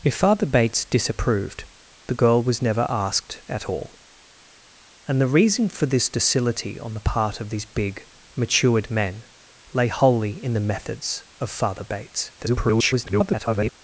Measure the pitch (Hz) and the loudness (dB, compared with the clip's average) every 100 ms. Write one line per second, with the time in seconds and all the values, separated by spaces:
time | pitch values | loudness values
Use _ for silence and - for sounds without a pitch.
0 | 147 - 190 208 151 127 117 - - 120 | 0 2 2 2 2 2 2 0 0 0
1 | - - - 104 98 - - - - - | 0 -2 0 0 -2 -10 -18 -20 -20 -20
2 | - 123 120 120 120 120 120 110 - 113 | -8 2 4 4 2 0 0 0 0 0
3 | 98 - - - - - - 87 - - | -2 -4 -6 -18 -8 -6 -4 -6 -6 -16
4 | - - - - - - - - - - | -20 -20 -20 -20 -20 -20 -20 -20 -20 -16
5 | - 135 131 147 220 202 220 - 143 127 | -2 0 4 4 4 2 -2 0 0 0
6 | - - - 135 120 113 - - 117 110 | 0 -2 0 0 0 -2 -8 -10 -10 -4
7 | - 117 107 - 107 110 - - 101 95 | -2 0 -2 -4 -8 -8 -4 -4 -4 -6
8 | - - - - 117 - 127 113 101 110 | -18 -20 -12 -4 0 2 4 2 0 -2
9 | 98 104 - - - - - 127 123 - | -2 -4 -16 -20 -20 -20 -6 0 0 4
10 | 135 120 107 143 135 110 104 98 - 110 | 4 4 0 -4 -4 -2 0 -4 -6 -8
11 | - - - - 120 - 110 95 - 101 | -8 -10 -12 -10 -8 -2 -4 -4 -8 -10
12 | 123 - - - 113 123 - 113 - 127 | -8 -10 -10 -8 -2 0 2 4 2 0
13 | - 98 202 113 - 104 107 - | 0 -2 0 -2 -2 -2 -2 -4